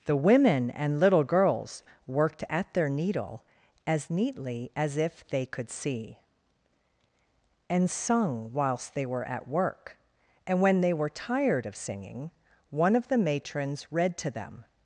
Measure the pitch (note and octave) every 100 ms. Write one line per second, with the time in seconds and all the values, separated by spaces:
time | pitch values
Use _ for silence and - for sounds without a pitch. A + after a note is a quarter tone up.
0 | - D3 D#3+ C4 C4+ C#3 A#2+ C3 D3 D3
1 | F#3+ F3+ C3+ F3 F#3+ A2+ G#2+ - _ -
2 | - C3 D#3 - - D#3 F#3+ F#3+ D3 C#3
3 | F3 F3 G2 - _ _ _ _ - D#3
4 | - E3+ B3+ C4 C3 A#2+ A#2+ - D3+ C#3+
5 | E3 - - C3+ B2+ - A#2+ - D3 A#2+
6 | A2+ A#2 _ _ _ _ _ _ _ _
7 | _ _ _ _ _ _ _ F3+ F3+ -
8 | - A#3 G3 A#2 A2+ C3 C3+ B2 - D3
9 | C3 B2 - B2 - D3+ F3+ - - -
10 | _ _ _ _ - F#3 F#3+ F#3+ F3 E3
11 | D3+ - - B3+ C#4 C#3 A2+ - - G2+
12 | G2 A2+ D#3 _ _ _ _ C#3+ F3 A#3+
13 | - B3 E3 C#3+ - D3 C#3 C#3+ - E3
14 | F3+ F3 D3+ A#2 G2+ G#2+ - _